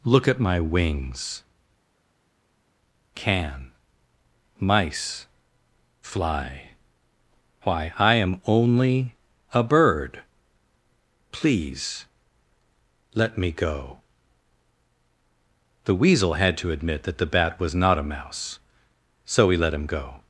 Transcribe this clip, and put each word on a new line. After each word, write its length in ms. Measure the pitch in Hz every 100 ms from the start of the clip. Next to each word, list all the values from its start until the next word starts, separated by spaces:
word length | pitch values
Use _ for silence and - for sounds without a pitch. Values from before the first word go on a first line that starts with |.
"Look 240 | 120 127 135
at 120 | 127
my 200 | 101 87
wings. 840 | 80 87 82 73 65 62 - - _ _ _ _ _ _ _ _ _ _ _ _ _ _ _ _ _
Can 580 | - - 95 76 67 64 _ _ _ _ _ _ _ _ _
Mice 680 | 95 104 80 - - - - _ _ _ _ _ _ _
fly? 720 | - 98 82 73 67 69 - _ _ _ _ _ _ _ _ _
Why, 280 | - 85 80 -
I 160 | 104
am 260 | 117 92 92 -
only 680 | 110 120 120 131 127 127 _ _ _ _
a 120 | 123
Bird! 560 | 117 151 151 78 65 - - _ _ _ _ _ _ _ _ _ _
Please 760 | - 160 107 73 65 - - - _ _ _ _ _ _ _ _ _ _
let 200 | 110 113
me 160 | - 87
go!" 500 | 78 85 71 67 - _ _ _ _ _ _ _ _ _ _ _ _ _ _ _ _ _ _
The 100 | -
Weasel 400 | 92 165 156 90
had 200 | 78 95 85
to 120 | 90
admit 320 | 76 82 76
that 140 | - 85
the 80 |
Bat 340 | 82 90 82 -
was 140 | 85
not 240 | 90 92 82
a 60 |
Mouse, 560 | 73 71 - - - - _ _ _ _ _ _
so 240 | - - 98
he 80 | 90
let 160 | 80
him 140 | 76 76
go. 300 | 76 67 -